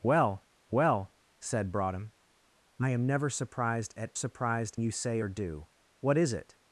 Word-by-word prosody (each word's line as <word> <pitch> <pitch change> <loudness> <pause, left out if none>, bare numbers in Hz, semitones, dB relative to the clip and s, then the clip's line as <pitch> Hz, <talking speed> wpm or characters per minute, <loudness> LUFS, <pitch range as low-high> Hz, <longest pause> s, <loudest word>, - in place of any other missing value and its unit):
"Well 100 -1 +5 0.3
well," 95 -3 +4 0.3
said 100 -4 -1
Broadhem, 95 +2 -2 0.7
"I 130 +1 +2
am 125 0 +2
never 140 +2 +2
surprised 115 -3 -1
at 110 +1 -7
surprised 115 -3 -2
you 115 -1 +1
say 115 +1 -1
or 110 -2 0
do; 85 -6 -7 0.3
what 140 +3 +4
is 165 -7 +5
it?" 105 - -8
115 Hz, 150 wpm, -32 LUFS, 100-125 Hz, 0.7 s, Well